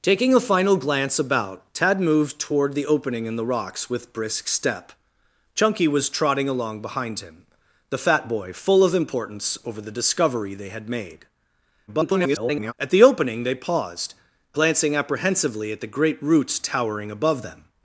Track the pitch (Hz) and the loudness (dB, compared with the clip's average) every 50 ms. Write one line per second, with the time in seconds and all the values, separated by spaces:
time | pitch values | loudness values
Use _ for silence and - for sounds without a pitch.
0 | - 185 196 196 247 254 262 247 254 - 196 185 185 202 196 185 131 147 143 135 | 4 2 2 4 4 4 6 4 4 4 2 4 6 4 4 4 2 0 0 0
1 | 135 135 - - 143 127 139 123 104 95 95 - _ _ _ - 165 185 196 190 | 0 0 0 0 2 2 0 0 0 -2 -10 -14 _ _ _ 0 2 2 2 2
2 | 185 160 156 151 151 143 - - - - 151 143 143 143 139 147 143 147 151 139 | 2 2 2 2 2 0 -4 -10 -6 -2 0 0 0 0 -2 -4 0 0 0 0
3 | - 135 120 113 113 113 113 117 113 120 127 117 101 92 - - - - 127 120 | 0 -4 -4 -4 -4 -4 -4 -4 -2 -2 -2 -2 -4 -6 -8 -10 -6 -4 -6 -6
4 | - _ _ 113 110 107 - - - - - - - 135 107 90 - - - _ | -6 _ _ -8 -6 -4 -4 -4 -2 -2 -2 0 0 -2 -4 -4 -12 -18 -20 _
5 | _ _ _ _ _ _ _ _ _ _ _ - - 220 208 - 175 151 143 143 | _ _ _ _ _ _ _ _ _ _ _ 0 2 2 2 2 0 2 2 2
6 | 135 - - - 160 143 139 139 139 139 131 123 117 110 110 107 110 113 - 135 | 0 -2 -2 0 0 0 0 0 -2 -2 -2 -4 -4 -6 -8 -10 -10 -8 -8 -6
7 | 123 113 107 95 101 82 78 80 _ _ _ _ _ _ _ _ _ _ 139 127 | -6 -6 -8 -10 -12 -14 -20 -20 _ _ _ _ _ _ _ _ _ _ -8 0
8 | - 175 160 147 - 107 117 107 95 92 92 - - - 196 190 190 180 165 180 | 2 4 2 2 2 -2 -4 -4 -4 -8 -12 -4 0 4 6 6 6 4 2 0
9 | 156 - - 123 110 107 107 104 - - - - - 123 107 107 104 107 107 120 | -2 -2 -4 -6 -4 -6 -8 -4 -2 -2 -2 -2 -6 -10 -10 -10 -12 -10 -6 -2
10 | 120 - - - 170 151 123 117 104 98 98 98 101 95 101 110 107 110 123 120 | 0 0 2 2 0 0 0 -2 -6 -6 -8 -10 -12 -12 -12 -12 -10 -8 -8 -8
11 | 101 85 80 - - _ _ _ _ _ _ _ _ _ _ _ _ - 104 143 | -8 -10 -14 -20 -20 _ _ _ _ _ _ _ _ _ _ _ _ -6 -2 -2
12 | 165 175 190 190 180 135 143 - 113 123 147 147 107 110 - _ 143 135 - 190 | 0 2 2 2 2 2 0 0 0 -2 -2 -2 -4 -8 -6 _ -2 2 6 8
13 | 233 269 240 180 147 123 110 117 120 123 - - - - 175 156 107 87 87 - | 8 8 8 4 -2 -2 -2 -2 -2 -2 -4 -4 -4 -2 -2 -2 -2 -4 -6 -8
14 | - - - _ _ _ _ _ _ _ _ 143 156 165 156 - - 147 147 147 | -8 -8 -10 _ _ _ _ _ _ _ _ 0 2 2 2 2 0 2 0 -2
15 | 139 - 143 117 160 190 190 - - 135 107 107 107 107 107 104 - 107 101 131 | -2 -2 -4 -2 0 0 0 2 0 0 -2 -4 -6 -6 -6 -8 -10 -10 -2 0
16 | 151 160 - - 143 147 165 151 131 - - - - - - 131 120 110 107 104 | 0 0 0 -2 0 4 4 4 4 2 -4 -6 -4 -4 -2 -2 -2 -2 -4 -6
17 | 104 104 107 104 139 160 156 127 101 92 85 - - _ _ _ | -6 -8 -6 -2 0 0 0 0 -6 -12 -14 -16 -20 _ _ _